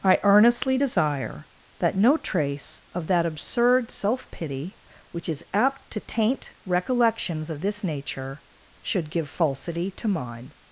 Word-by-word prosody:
I 190 Hz, -1 st, +5 dB
earnestly 235 Hz, +6 st, +6 dB
desire 155 Hz, -, 0 dB, 0.3 s
that 175 Hz, +1 st, +1 dB
no 245 Hz, +10 st, +6 dB
trace 145 Hz, -, -2 dB
of 175 Hz, -3 st, -3 dB
that 175 Hz, -2 st, +3 dB
absurd 235 Hz, +10 st, +2 dB
self 235 Hz, +6 st, -1 dB
pity 155 Hz, +4 st, -6 dB, 0.3 s
which 170 Hz, 0 st, -3 dB
is 160 Hz, +1 st, -4 dB
apt 270 Hz, +6 st, +1 dB
to 210 Hz, -, -2 dB
taint 225 Hz, +5 st, -1 dB
recollections 180 Hz, -4 st, +1 dB
of 155 Hz, -1 st, -5 dB
this 205 Hz, +1 st, -2 dB
nature 140 Hz, -4 st, -4 dB, 0.4 s
should 165 Hz, -6 st, -1 dB
give 165 Hz, -2 st, -2 dB
falsity 170 Hz, +4 st, -1 dB
to 220 Hz, -, -5 dB
mine. 125 Hz, -, -3 dB
180 Hz, 140 wpm, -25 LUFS, 155-220 Hz, 0.4 s, earnestly